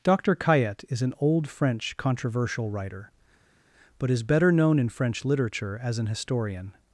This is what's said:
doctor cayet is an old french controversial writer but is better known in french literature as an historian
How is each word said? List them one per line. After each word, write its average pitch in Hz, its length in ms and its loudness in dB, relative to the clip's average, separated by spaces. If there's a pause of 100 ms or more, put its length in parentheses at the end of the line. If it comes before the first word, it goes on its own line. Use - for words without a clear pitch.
doctor 190 320 2
cayet 127 540 0
is 123 140 -2
an 127 160 -2
old 151 280 2
french 127 480 -2
controversial 120 760 -4
writer 98 400 -10 (880)
but 127 120 -2
is 120 120 2
better 156 280 4
known 156 300 6
in 120 80 2
french 120 380 -4
literature 117 580 -2
as 117 140 -4
an 113 80 -2
historian 104 720 -6 (160)